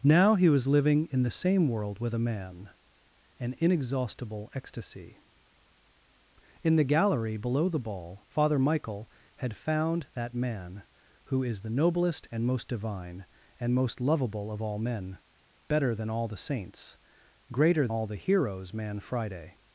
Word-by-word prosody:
Now 175 +9 +8
he 185 -5 +6
was 140 -4 +4
living 145 +2 +4
in 130 -2 +2
the 125 -1 +1
same 185 +1 +3
world 105 -5 -3
with 120 0 -2
a 115 0 0
man; 95 -4 -6 0.7
an 120 +1 -3
inexhaustible 125 - -1
ecstasy. 120 -5 -9 1.5
In 160 -1 +5
the 155 - +6
gallery 140 - +2
below 130 - +1
the 160 -4 -1
ball 100 -5 -9
Father 150 -1 +2
Michael 130 -7 0 0.2
had 125 -4 -5
found 155 +2 -1
that 120 0 -5
man 105 -6 -4 0.4
who 130 0 0
is 115 -6 -3
the 110 - -8
noblest 170 +6 +1
and 115 0 -3
most 125 0 0
divine 100 -5 -6 0.3
and 120 +1 +1
most 130 -1 0
lovable 125 -7 0
of 105 - -6
all 105 -1 -3
men, 105 -5 -4 0.5
better 140 -6 +2
than 110 0 -4
all 115 +1 -1
the 105 - -8
saints, 120 - -5 0.5
greater 150 +1 +4
all 110 -1 -2
the 105 -2 -7
heroes 105 - 0
man 105 -2 -5
Friday. 100 -7 -6
120 Hz, 150 wpm, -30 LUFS, 105-150 Hz, 1.5 s, Now